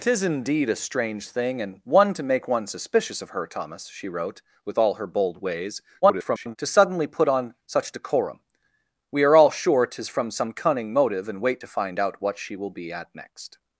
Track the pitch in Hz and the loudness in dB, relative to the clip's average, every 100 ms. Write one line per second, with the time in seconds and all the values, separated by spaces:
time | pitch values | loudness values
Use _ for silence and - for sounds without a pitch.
0 | 240 233 190 143 120 156 127 95 - 131 | 0 0 0 -2 -2 0 0 -2 -4 -4
1 | 113 107 - 123 123 127 101 95 117 170 | -4 -6 -8 -4 -4 -4 -8 -10 2 4
2 | 202 180 135 131 - 120 101 87 - 226 | 4 0 0 0 0 -2 -2 -10 0 0
3 | - 101 95 95 82 - 78 82 - - | 0 -10 -8 -6 -6 -6 -8 -10 -16 -12
4 | 101 85 87 - _ _ - 98 110 98 | -8 -4 -6 -8 _ _ -4 2 2 2
5 | 98 101 95 82 95 85 95 - _ _ | -4 0 0 0 -4 -4 -6 -10 _ _
6 | 196 95 - 117 120 113 135 - 190 180 | 4 4 -4 -6 -6 -10 2 4 4 2
7 | 151 - 147 131 123 _ _ - - - | -4 2 2 2 -2 _ _ -2 -2 -14
8 | - 139 90 - _ _ _ _ _ _ | 0 0 0 -8 _ _ _ _ _ _
9 | _ 143 143 156 147 - 180 135 120 - | _ 2 8 8 8 4 2 4 2 -2
10 | 110 - 117 - 113 - 170 131 110 127 | -6 -4 -4 -4 -6 -2 -2 0 0 2
11 | 127 95 104 98 123 127 95 - 95 92 | 2 0 -6 -4 -2 -4 -6 -6 -4 -2
12 | 98 - 98 101 - 98 101 90 85 85 | -2 -2 -4 -4 -10 -8 -8 -8 -10 -10
13 | 82 - - - - - _ | -12 -18 -20 -20 -20 -20 _